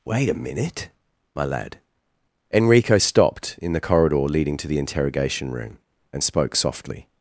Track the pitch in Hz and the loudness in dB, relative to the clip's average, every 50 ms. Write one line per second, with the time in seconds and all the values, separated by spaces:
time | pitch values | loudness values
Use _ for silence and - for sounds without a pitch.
0 | _ - 110 123 139 101 - - 62 64 69 71 131 170 - - - - _ _ | _ -2 0 0 0 0 0 -4 -6 -6 -4 -4 -4 -6 -6 -12 -16 -16 _ _
1 | _ _ _ _ _ _ _ 71 71 69 69 58 50 - - - _ _ _ _ | _ _ _ _ _ _ _ -4 -4 -4 -4 -6 -8 -12 -18 -20 _ _ _ _
2 | _ _ _ _ _ _ _ _ _ _ - 107 113 113 117 120 113 - 110 98 | _ _ _ _ _ _ _ _ _ _ 2 4 6 6 6 4 6 4 4 4
3 | - - - 117 87 - - - - - - - - 87 82 82 - - 90 82 | 4 4 4 4 4 4 2 -6 -14 -14 -12 -8 -4 -2 -2 -2 0 2 4 4
4 | 82 78 73 71 69 71 73 78 76 71 73 71 - 73 76 71 71 - - 76 | 4 4 2 0 0 0 0 0 0 -2 -4 -6 -6 -4 -4 -4 -4 -4 -2 -2
5 | 71 69 65 69 67 67 - - 71 65 64 60 57 53 55 _ _ _ _ _ | -2 -2 -2 -2 -4 -2 -4 -6 -8 -8 -8 -8 -10 -12 -14 _ _ _ _ _
6 | _ _ - 71 - - - 90 71 - - - - 69 62 - - - - - | _ _ -8 -6 -6 -2 0 0 0 0 -2 -2 -2 -2 -4 -6 -12 -14 -14 -14
7 | - _ _ _ | -16 _ _ _